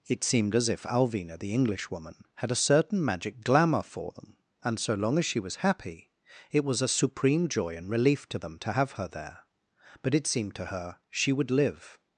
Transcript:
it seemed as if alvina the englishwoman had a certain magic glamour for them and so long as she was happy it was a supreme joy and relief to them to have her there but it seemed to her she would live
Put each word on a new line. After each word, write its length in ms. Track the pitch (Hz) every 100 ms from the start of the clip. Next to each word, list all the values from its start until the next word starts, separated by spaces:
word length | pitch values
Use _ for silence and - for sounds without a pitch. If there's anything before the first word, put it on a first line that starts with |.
| -
it 160 | 127
seemed 320 | - 127 104
as 140 | 113 117
if 140 | 101
alvina 560 | - 120 127 107 85 82
the 140 | 101
englishwoman 680 | 113 123 95 - 87 78 - -
had 160 | - 120
a 40 |
certain 480 | 120 - 147 165 202
magic 380 | 139 90 107 120
glamour 380 | 120 139 165 131
for 300 | - - 87
them 220 | - - _ _ _
and 160 | 120 113
so 160 | -
long 240 | 101 107 156
as 60 |
she 140 | 160 120
was 180 | 92 -
happy 520 | 196 - - 82 _ _ _ - -
it 140 | 147
was 160 | 143 123
a 60 | 131
supreme 640 | - 139 - 135 156 175
joy 260 | 113 85
and 140 | 82 90
relief 380 | 113 131 143 -
to 100 | 95
them 200 | 85 80
to 140 | 117
have 220 | 110 135
her 160 | - 92
there 360 | 87 76 - _ _ _ _ - -
but 120 | 135
it 140 | 147 -
seemed 280 | 127 101 -
to 100 | 87
her 320 | 95 87 87 _
she 220 | - -
would 200 | 135 127
live 480 | 131 135 78 - - _